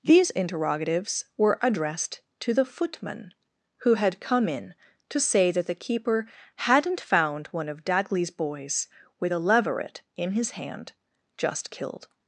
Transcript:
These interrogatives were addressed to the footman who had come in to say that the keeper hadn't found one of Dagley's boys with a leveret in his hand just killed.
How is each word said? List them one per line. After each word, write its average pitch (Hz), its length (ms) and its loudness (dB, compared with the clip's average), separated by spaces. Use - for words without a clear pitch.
These 339 280 8
interrogatives 160 920 -2
were 214 240 4
addressed 165 600 -2
to 240 120 -2
the 262 120 4
footman - 680 -8
who 233 160 4
had 202 240 0
come 247 280 0
in 143 260 -6
to 294 100 -2
say 190 320 2
that 175 160 -2
the 175 80 -4
keeper 226 520 -2
hadn't 294 460 2
found 151 460 0
one 160 200 -4
of 151 160 -8
Dagley's 185 480 0
boys 147 560 -6
with 175 140 -2
a 175 80 0
leveret 190 640 0
in 180 160 -4
his 226 200 -2
hand 143 400 -10
just - 340 -4
killed. - 380 -10